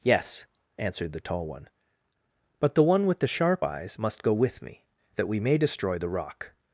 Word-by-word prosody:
"Yes," - - +3 0.3
answered 85 -2 -4
the 80 - -8
Tall 85 +1 -5
One, 80 - -12 0.9
"but 145 -1 +2
the 155 - +8
one 190 +5 +5
with 180 -2 +2
the - - +2
sharp 180 +2 +2
eyes - - -5
must 110 0 -3
go 110 - +3
with 120 +4 +1
me, - - -16 0.3
that - - -1
we 105 0 -1
may 130 +8 +3
destroy 100 - 0
the 85 0 -4
rock." 90 0 -7
110 Hz, 195 wpm, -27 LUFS, -, 0.9 s, the